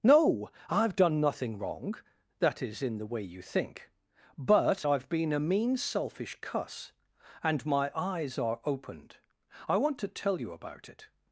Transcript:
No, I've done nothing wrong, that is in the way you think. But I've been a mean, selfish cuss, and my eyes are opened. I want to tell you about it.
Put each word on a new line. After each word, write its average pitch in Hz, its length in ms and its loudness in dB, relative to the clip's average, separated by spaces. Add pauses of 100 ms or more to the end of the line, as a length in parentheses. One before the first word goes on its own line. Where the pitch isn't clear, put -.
No, 240 460 6 (180)
I've 202 280 0
done 160 260 4
nothing 120 380 0
wrong, 98 340 -4 (460)
that 151 240 2
is 107 180 -6
in 117 160 -2
the 107 80 -6
way 110 160 -4
you 90 220 -10
think. - 480 -4 (440)
But 151 520 2
I've 143 240 0
been 160 240 0
a 147 80 0
mean, 214 360 0
selfish - 640 -6
cuss, - 520 -8 (500)
and 156 220 0
my 139 280 2
eyes 165 460 -4
are 117 240 0
opened. - 540 -6 (500)
I 165 80 2
want 277 240 0
to 196 80 -4
tell 190 320 -2
you 90 140 -6
about 80 360 -14
it. - 200 -20 (240)